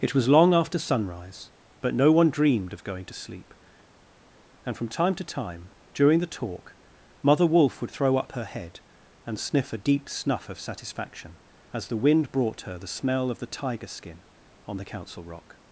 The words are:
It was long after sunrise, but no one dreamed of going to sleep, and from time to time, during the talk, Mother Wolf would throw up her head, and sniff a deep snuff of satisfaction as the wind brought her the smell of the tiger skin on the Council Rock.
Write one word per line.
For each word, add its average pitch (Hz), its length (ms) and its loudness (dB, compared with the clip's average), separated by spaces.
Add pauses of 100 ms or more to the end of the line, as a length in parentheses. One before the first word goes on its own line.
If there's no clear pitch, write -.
It - 140 -2
was 120 120 4
long 160 240 8
after 170 280 2
sunrise, 95 720 -4 (280)
but 123 140 -2
no 135 180 6
one 165 200 6
dreamed 123 420 2
of 101 100 -14
going 92 220 -8
to - 80 -16
sleep, - 400 -14 (1120)
and 117 120 -6
from 117 100 -6
time 180 280 0
to 185 80 -10
time, 90 500 -10 (200)
during 151 260 6
the 170 140 -4
talk, - 440 -10 (440)
Mother 147 240 6
Wolf 156 360 4
would 117 100 -6
throw 135 240 0
up - 160 -4
her 117 140 -8
head, 87 340 -12 (460)
and 113 120 -6
sniff - 360 -2
a 104 100 -8
deep 143 240 2
snuff - 400 -4
of 95 100 -10
satisfaction - 840 -12 (340)
as 117 140 -6
the 117 100 -2
wind 147 340 4
brought 120 300 -2
her 92 160 -10
the 90 100 -12
smell 131 420 -2
of 117 100 -6
the 120 60 -6
tiger 120 420 -8
skin - 360 -16 (420)
on 101 120 -8
the 95 80 -8
Council 87 400 -12
Rock. 82 320 -16 (140)